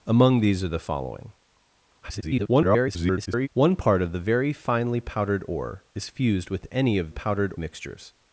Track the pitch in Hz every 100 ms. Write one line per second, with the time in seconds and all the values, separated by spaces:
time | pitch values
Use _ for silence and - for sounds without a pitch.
0 | - 117 127 127 107 92 92 80 - 73
1 | 65 50 - - _ _ _ _ _ _
2 | - - 80 131 101 127 123 110 127 95
3 | 87 95 - 117 135 127 151 185 - 95
4 | 90 87 92 120 139 143 - 117 120 120
5 | - 110 101 101 - 82 60 92 _ 104
6 | - - 123 95 - 95 - 123 135 101
7 | 80 78 107 101 101 85 80 - - -
8 | - _ _